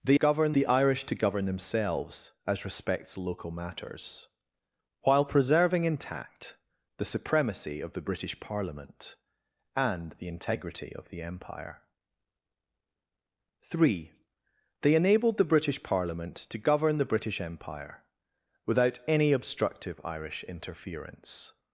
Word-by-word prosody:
They 140 +1 +6
govern 150 +1 +4
the 140 0 +3
Irish 135 +2 +4
to - - -2
govern 100 -2 0
themselves 95 +3 0
as - - -1
respects - - 0
local 90 -2 -6
matters, 85 +1 -4 0.7
while 140 +1 +5
preserving 165 +6 +4
intact 160 -4 -4 0.4
the - - -2
supremacy 110 - +2
of - - -8
the - - -6
British - - -4
Parliament 90 -9 -6 0.6
and 85 -3 -1
the 90 - -11
integrity 85 -1 -5
of - - -14
the 85 - -10
Empire. 85 +2 -11 1.8
Three. 105 - +1 0.7
They 145 +2 +6
enabled 210 +7 +5
the 195 - +5
British 150 -3 +2
Parliament 85 -2 -3
to 115 - -2
govern 150 +6 +3
the 140 -2 -1
British 110 -2 0
Empire 75 -3 -10 0.6
without 125 0 +3
any 150 -2 +5
obstructive 130 - 0
Irish 80 -1 -6
interference. 85 -2 -5
120 Hz, 115 wpm, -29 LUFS, -, 1.8 s, They